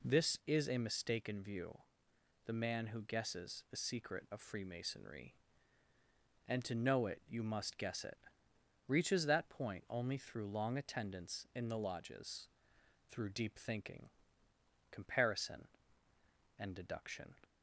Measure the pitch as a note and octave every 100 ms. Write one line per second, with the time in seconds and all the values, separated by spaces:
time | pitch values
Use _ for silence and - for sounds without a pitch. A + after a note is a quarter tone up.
0 | B2+ C#3+ E3 - - D#3 C#3 B2+ A2+ -
1 | - A2+ - G#2 G2 G2 E2+ - - _
2 | _ _ _ _ - A2+ A#2 A#2 A2+ A2+
3 | G#2+ A2+ A2+ F2+ F2+ - - G#2 - A#2+
4 | - F#2 - G#2+ - G#2+ F#2+ E2+ - -
5 | G1+ C#2+ C2 - _ _ _ _ _ _
6 | _ _ _ _ - B2 - A#2 B2 C3+
7 | G#2+ - - A#2 A2 G#2+ - - G2 -
8 | - - - _ _ _ _ _ - C#3+
9 | F3 F#3+ D3+ D#3 - - B2 F#2 - A#2+
10 | B2 C3+ - A#2+ G2+ G#2+ A2+ C3+ - -
11 | G#2 F#2 E2+ - - B2+ A#2+ A2+ G2+ F2
12 | - - - - - _ _ - - _
13 | _ - G#2 G2+ A2 - - A2 - -
14 | - - - _ _ _ _ _ _ -
15 | - - A#2 G2 - - - - _ -
16 | _ _ _ _ _ - G2+ F#2 F2 D#2+
17 | - - - - - _